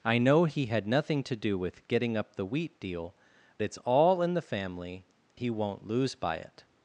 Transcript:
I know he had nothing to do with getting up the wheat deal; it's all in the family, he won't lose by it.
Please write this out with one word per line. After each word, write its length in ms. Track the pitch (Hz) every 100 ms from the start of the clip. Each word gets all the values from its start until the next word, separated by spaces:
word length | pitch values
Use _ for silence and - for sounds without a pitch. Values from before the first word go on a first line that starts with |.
I 140 | 113 120
know 280 | 123 151
he 200 | 175 151 123
had 200 | 113 101
nothing 340 | 131 - 147
to 120 | -
do 220 | 113 107 95
with 300 | 90 - -
getting 300 | 117 120 110
up 180 | -
the 100 | -
wheat 340 | 95 139 170 _
deal; 340 | 98 85 85 _ _ _ _ -
it's 160 | 104 -
all 420 | - 131 170 185
in 140 | 175
the 80 | 175
family, 640 | - 107 95 90 90 92 - _ _ -
he 120 | 123
won't 380 | 110 104 98 98
lose 260 | 117 135
by 220 | - 87
it. 300 | 80 - - _ _